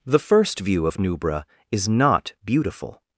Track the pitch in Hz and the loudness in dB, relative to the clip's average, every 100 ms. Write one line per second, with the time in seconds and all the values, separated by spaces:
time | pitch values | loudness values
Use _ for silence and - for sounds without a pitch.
0 | 127 147 - 214 208 - 98 90 80 - | 2 0 4 2 2 -4 -2 0 0 0
1 | 92 85 82 76 - _ _ 107 98 110 | -2 -2 -4 -4 -8 _ _ -4 0 2
2 | 139 98 - _ 101 135 98 - 62 - | 2 2 -2 _ -2 -2 -2 -8 -14 -16
3 | _ | _